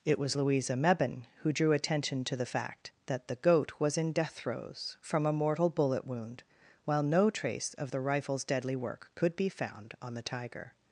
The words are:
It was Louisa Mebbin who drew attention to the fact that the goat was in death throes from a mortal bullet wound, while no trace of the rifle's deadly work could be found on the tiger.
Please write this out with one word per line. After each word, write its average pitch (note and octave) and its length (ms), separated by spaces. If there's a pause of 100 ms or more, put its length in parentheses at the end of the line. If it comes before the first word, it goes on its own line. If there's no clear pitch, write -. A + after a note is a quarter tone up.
It D3+ 140
was C#3 220
Louisa C#3 380
Mebbin C3 500 (180)
who D#3 100
drew D#3 200
attention C#3+ 540
to C3+ 100
the B2 100
fact - 460 (160)
that B2+ 180
the B2 100
goat E3 440
was D3 180
in D#3+ 140
death D#3 220
throes - 680
from D3+ 240
a D3+ 60
mortal D3+ 380
bullet C3+ 360
wound, A#2+ 380 (400)
while D3+ 180
no E3+ 280
trace - 440
of C3+ 160
the C3+ 100
rifle's C#3 440
deadly C3 320
work B2 400
could E3+ 200
be G3 120
found G#2+ 520
on B2 140
the A#2 80
tiger. B2 520 (180)